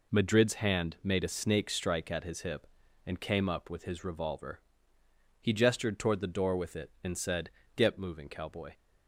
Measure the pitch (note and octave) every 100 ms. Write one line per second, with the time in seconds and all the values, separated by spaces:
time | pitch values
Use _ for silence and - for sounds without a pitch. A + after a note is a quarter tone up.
0 | _ G#2 G2 A2 A2 - G#2 F2+ E2+ -
1 | F#2+ F#2+ E2+ - G#2+ G#2 G2 - G2 E2+
2 | - E2 F2 D#2+ F2+ D2 - _ _ _
3 | - F#2 - G2+ F#2+ E2 - E2+ - F2
4 | F#2 D#2+ D#2+ C#2+ C2+ - _ _ _ _
5 | _ _ _ _ - G#2+ A#2+ B2 A#2 G2+
6 | A2+ G2+ F#2+ F#2 F#2+ F#2 F2 E2+ C#2+ _
7 | F2+ F2 - F2 E2 _ _ - A2 -
8 | F#2 D#2 C#2+ - D#2 E2+ D2 - _ _